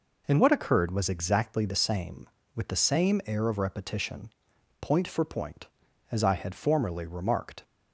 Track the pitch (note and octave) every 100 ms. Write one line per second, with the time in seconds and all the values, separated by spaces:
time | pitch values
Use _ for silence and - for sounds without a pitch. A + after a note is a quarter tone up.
0 | _ _ - D3 C4+ D4 - A#2 F2 F#2+
1 | F#2+ F2 F2 G2+ A2 A2 G#2 F#2+ - G2+
2 | F2 - - _ _ A#2 - - - C#3+
3 | F#3 G#3 - G#2+ A2+ G2+ F#2+ - - G#2
4 | - - A2 _ _ _ _ _ - D#3
5 | F3+ - D#3 A2 D2+ - - _ _ _
6 | _ A2 G#2 F#2 G2+ - D3 D#3 G2+ E2+
7 | E2 F2 F#2+ A2+ - - _ _ _